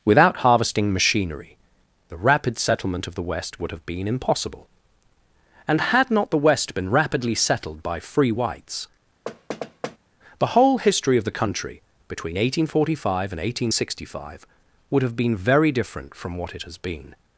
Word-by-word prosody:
Without 105 -1 +7
harvesting 115 -4 +3
machinery 95 -4 +1 0.5
the 85 - -13
rapid 125 - +2
settlement 95 -5 -1
of 90 - -12
the 95 - -5
West 90 +1 -6
would - - -6
have - - -13
been 90 +4 -6
impossible. 125 +4 -3 1.0
And 155 +1 +2
had 255 +6 +3
not 205 -2 +2
the 160 - +2
West 150 -2 +3
been 95 -1 -5
rapidly 125 -4 +1
settled 80 -7 0
by 85 -1 -6
free 135 -6 +1
whites, 120 +1 -5 1.5
the 230 - +2
whole 265 +2 +7
history 190 - +3
of 115 - +1
the - - -5
country - - -4 0.2
between 80 +2 -8
eighteen 130 - +1
forty 155 0 0
five 95 +1 -2
and 80 - -8
eighteen 115 +3 -3
sixty 110 - -2
five - - -13 0.4
would 140 -1 +2
have 120 -3 -2
been 120 -2 0
very 140 +10 +4
different 120 -4 -6
from 90 -1 -10
what 85 0 -8
it - - -9
has 85 -1 -14
been. 80 -7 -10
115 Hz, 165 wpm, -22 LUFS, 95-145 Hz, 1.5 s, Without